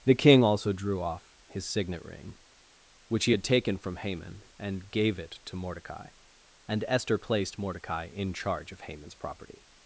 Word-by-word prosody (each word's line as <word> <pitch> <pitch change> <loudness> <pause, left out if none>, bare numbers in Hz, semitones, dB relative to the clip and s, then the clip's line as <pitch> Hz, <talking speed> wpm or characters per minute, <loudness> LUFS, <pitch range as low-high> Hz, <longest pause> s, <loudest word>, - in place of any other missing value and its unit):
The 130 0 +7
king 130 0 +10
also 105 -1 +3
drew 100 0 -3
off 85 0 -7
his 95 0 -8
signet 90 -6 -3
ring, - - -15 0.7
which 110 -2 +1
he 120 - +5
had 110 -4 +4
taken 125 -6 +2
from 90 -2 -8
Haman, 90 0 -8
and 100 -1 -8
gave 110 -4 +1
it 80 0 -12
to 90 - -9
Mordecai; 90 -2 -10 0.6
and 105 0 -1
Esther 120 -4 +1
placed 105 -4 -2
Mordecai 85 -4 -6
in 95 -3 -5
charge - - -5
of - - -17
Haman's 75 0 -14
property. - - -13
100 Hz, 170 wpm, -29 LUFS, 90-110 Hz, 0.7 s, king